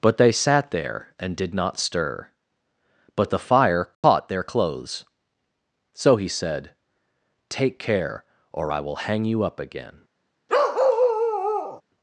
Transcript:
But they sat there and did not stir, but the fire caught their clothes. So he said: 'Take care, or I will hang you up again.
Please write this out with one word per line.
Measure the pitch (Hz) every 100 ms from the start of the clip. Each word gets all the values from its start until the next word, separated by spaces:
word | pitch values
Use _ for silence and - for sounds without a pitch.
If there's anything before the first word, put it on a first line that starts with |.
But | 110 -
they | 120
sat | 113 147 143 -
there | 87 67 53 - -
and | 92 82
did | 92
not | 95 90 -
stir, | - 90 76 50 - _ _ _ _ _ _ _ _
but | - 104
the | 95
fire | - 127 120 87
caught | 90 _ 156 85 -
their | 95
clothes. | - 120 87 67 62 - - _ _ _ _ _ _ _ _
So | - 147
he | 117 95
said: | - 85 73 71 _ _ _ _ _ _ _ _
'Take | - 131 -
care, | - 101 78 53 _ _ _
or | - 76
I | 73
will | 73 73
hang | - 107
you | 110 113
up | 95 -
again. | 69 71 60 78 _ _ _ _ _ 494 571 440 539 453 494 440 466 403 392 415 - - _ _